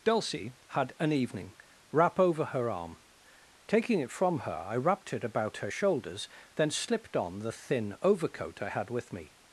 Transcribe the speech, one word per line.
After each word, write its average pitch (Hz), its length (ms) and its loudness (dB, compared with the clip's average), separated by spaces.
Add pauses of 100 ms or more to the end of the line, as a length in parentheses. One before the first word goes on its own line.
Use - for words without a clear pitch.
Dulcie 151 500 2 (160)
had 139 300 0
an 156 120 2
evening 113 420 -2 (380)
wrap 165 280 6
over 165 260 4
her 120 240 -2
arm. 85 280 -6 (680)
Taking 220 320 2
it 127 120 -2
from 180 280 2
her, 85 280 -6
I 107 80 -4
wrapped 151 380 0
it 117 100 -4
about 110 340 -2
her 104 140 -6
shoulders, 107 600 -2 (260)
then 151 160 2
slipped - 460 -4
on 95 220 -2
the 110 120 -4
thin 110 500 -2
overcoat 160 600 0
I 101 80 -4
had 104 200 -4
with 120 220 -6
me. 85 240 -12 (180)